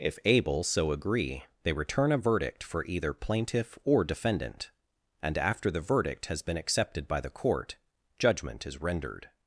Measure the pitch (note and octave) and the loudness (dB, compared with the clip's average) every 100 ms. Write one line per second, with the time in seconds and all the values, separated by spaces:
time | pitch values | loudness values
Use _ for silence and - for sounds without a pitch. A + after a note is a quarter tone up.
0 | D2+ - G2+ A#2+ D#2 D2 F2 - D#2+ D2 | -2 0 4 4 4 0 2 2 2 0
1 | F#2+ A#2 C#2+ C2 - _ E2+ D2+ - - | 0 0 0 -6 -12 _ -2 -2 0 2
2 | C#3+ C#3+ A#2 A2 C2 - - E2+ - F2 | 4 4 4 2 0 -6 -6 -6 -2 -2
3 | D#2 - - A2 A2+ A#2+ A2+ - - C#3 | -2 -4 -2 0 2 -2 -2 -4 2 4
4 | D2+ - A#2 G2+ A#1+ - - _ _ _ | 4 0 0 0 -2 -8 -16 _ _ _
5 | _ _ D2+ D#2 E2 A2+ G#2 E2 E2 C3+ | _ _ -4 0 0 0 -2 -2 0 0
6 | D#2 C2+ - D#2+ - E2 - - - - | 0 -6 -6 -6 -4 -4 -2 -2 -2 -4
7 | D2 D2 C2+ - C3 D2+ - - _ _ | -4 -4 -4 -2 0 0 -2 -14 _ _
8 | _ _ B2 G#2 C#2+ - - C#2+ E2 F2 | _ _ 2 2 -6 -10 -10 -6 -4 -2
9 | C2 G1+ - _ | -4 -10 -18 _